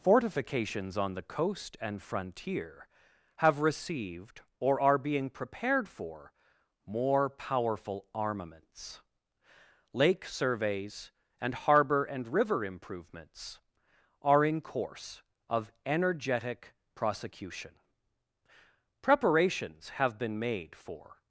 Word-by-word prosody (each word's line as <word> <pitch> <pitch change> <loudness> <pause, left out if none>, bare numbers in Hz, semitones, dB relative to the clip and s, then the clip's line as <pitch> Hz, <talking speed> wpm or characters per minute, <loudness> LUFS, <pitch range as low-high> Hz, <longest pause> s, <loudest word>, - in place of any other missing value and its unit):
Fortifications 135 - +2
on 100 -2 0
the 95 - -7
coast 170 - -4
and 105 -3 -6
frontier 95 -2 -7 0.5
have 155 -2 +5
received 140 - -3 0.2
or 135 +2 +3
are 140 0 +7
being 140 -1 -2
prepared 245 - -1
for 80 - -12 0.5
more 135 +6 +2
powerful 110 -7 -3
armaments; 100 -7 -7 0.9
lake - - +4
surveys 105 -5 -2 0.3
and 125 +1 -2
harbor 145 +1 +5
and 130 -4 -7
river 110 - +2
improvements 85 -3 -12 0.6
are 145 +1 +7
in 155 +1 +2
course - - -8 0.3
of 115 -1 -2
energetic 135 -7 -1 0.2
prosecution. - - -6 1.3
Preparations 175 - +4
have 130 -5 +2
been 110 -2 -4
made 110 -9 -4
for - - -15
125 Hz, 95 wpm, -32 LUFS, 100-145 Hz, 1.3 s, are